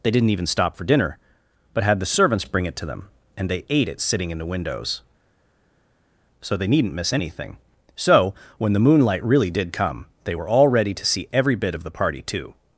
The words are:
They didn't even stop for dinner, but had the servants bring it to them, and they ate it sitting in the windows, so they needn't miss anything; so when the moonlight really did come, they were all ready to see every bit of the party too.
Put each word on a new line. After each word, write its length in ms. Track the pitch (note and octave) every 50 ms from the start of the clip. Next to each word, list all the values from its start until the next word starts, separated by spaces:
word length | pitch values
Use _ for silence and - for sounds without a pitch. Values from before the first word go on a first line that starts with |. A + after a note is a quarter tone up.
| -
They 80 | A#2
didn't 200 | G#2+ B2 A#2 A2
even 160 | G#2 F2 F2
stop 280 | - - - F#2 E2+ -
for 80 | - F2+
dinner, 340 | E2+ C#3+ C#3+ G2 D2 - _ _ _ _ _ _ _ _ _ _ _ _
but 100 | A2+ G2+
had 160 | G2+ G#2 F#2+
the 60 | F#2+
servants 400 | - - - G3 D3+ A#2 F#2+ -
bring 200 | - - F#2 F2+
it 100 | E2+ D2+
to 80 | - F2
them, 240 | D2+ B1 G1+ F#2+ - _ _ _ _ _
and 120 | - F#2+ F2+
they 160 | F#2+ F2 - -
ate 200 | C#3+ D3+ A#2+ E2+
it 120 | - -
sitting 300 | - - A#2+ G2 F#2 E2+
in 80 | E2 D#2+
the 80 | D#2+
windows, 560 | E2 F#2 F#2 E2+ D#2 C2 A1 A1+ - - - _ _ _ _ _ _ _ _ _ _ _ _ _ _ _ _ _ _ _ _ _ _ _ _ _ _ _ _
so 160 | - - G#2
they 100 | F2+ G2
needn't 260 | F#2+ C3 D#3+ B2+ F#2+ C#2+
miss 200 | F2 E2+ - -
anything; 440 | G2+ F2+ D2 - - D2+ - G1+ - _ _ _ _ _ _ _
so 380 | - - F3 F3 A#2+ F#2 G2 - - - - -
when 140 | _ A2+ G#2+
the 80 | G2+ G2
moonlight 420 | A2+ C#3 D#3+ D3+ C3 A2 F#2+ E2+
really 280 | G2 A2 C3 C#3+ A2 F2
did 240 | E2 G#2 F#2+ E2+ -
come, 320 | - G2+ E2 C2+ A#1+ A#1+ _ _ _ _
they 120 | - F2
were 140 | D#2+ E2
all 200 | F2+ A2+ C3 C#3+
ready 260 | C#3+ B2 A#2 G#2 G2+ F#2+
to 140 | - -
see 200 | - - F#2+ - _ -
every 220 | C3 B2+ C#3 B2
bit 180 | G2 G#2+ F#2+ D#2+
of 100 | D#2 D#2+
the 60 | D#2+
party 320 | - - G2 E2+ D2 C2
too. 320 | - - - F2+ C2+ - - _ _ _ _